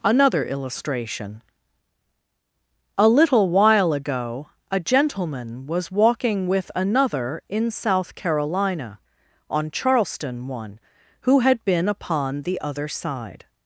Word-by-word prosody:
Another 265 +6 +4
illustration: 120 -5 -6 1.5
A 210 +2 +7
little 240 - +5
while 195 -2 +5
ago 135 -1 -5 0.2
a 195 - +1
gentleman 160 - -1
was 175 +3 -3
walking 215 -1 +2
with 190 0 -1
another 185 - 0
in 220 +3 -1
South 190 -5 -1
Carolina, 155 - -2 0.5
on 155 0 -2
Charleston 155 - -1
one 110 -5 -9 0.4
who 265 +2 +5
had 260 -2 +3
been 180 -2 +1
upon 145 -9 -2
the 180 +5 -3
other 145 0 -5
side. 125 -8 -7
175 Hz, 110 wpm, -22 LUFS, 135-215 Hz, 1.5 s, A